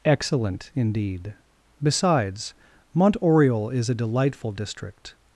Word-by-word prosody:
"'Excellent, 130 Hz, -9 st, 0 dB
indeed. 105 Hz, -5 st, -3 dB, 0.5 s
Besides, 135 Hz, -, +1 dB, 0.4 s
Mont 195 Hz, +6 st, +5 dB
Oriol 135 Hz, -10 st, +4 dB
is 120 Hz, -2 st, -2 dB
a 125 Hz, -, 0 dB
delightful 120 Hz, +1 st, -2 dB
district.'" 105 Hz, 0 st, -11 dB
120 Hz, 100 wpm, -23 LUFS, 105-145 Hz, 0.5 s, Mont